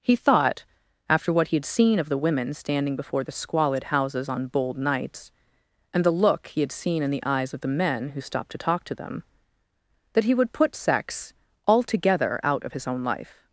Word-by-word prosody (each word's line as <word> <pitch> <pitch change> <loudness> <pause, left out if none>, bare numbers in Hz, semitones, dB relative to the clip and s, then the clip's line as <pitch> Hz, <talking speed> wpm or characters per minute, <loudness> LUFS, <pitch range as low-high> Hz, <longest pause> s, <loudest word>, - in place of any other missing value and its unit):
He 245 - +5
thought, - - +3 0.4
after 160 +2 +3
what 165 -1 +3
he - - +1
had 145 -3 -1
seen 225 - +4
of 155 -2 -3
the 140 - 0
women 140 -3 0
standing 140 -1 -2
before 135 0 -3
the - - -10
squalid 145 -5 -1
houses 135 -2 -1
on 130 0 -3
bold 130 -1 -2
nights 135 0 -3 0.6
and 175 - +3
the 175 - +5
look 190 +5 +3
he 155 - -3
had 140 -2 -1
seen 165 -1 -2
in 140 - 0
the 140 - -3
eyes 135 -1 -1
of 140 - -8
the - - -5
men 135 -3 0
who 140 -1 -8
stopped - - -6
to - - -8
talk 170 +2 -1
to - - -6
them, - - -10 0.9
that 225 - +4
he 245 +4 +4
would 255 -2 +2
put 310 0 +2
sex - - -2 0.3
altogether 210 -4 +3
out 145 -1 +1
of - - -8
his 135 -2 -8
own 125 0 -3
life. 120 -4 -5
145 Hz, 210 wpm, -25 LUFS, 135-175 Hz, 0.9 s, He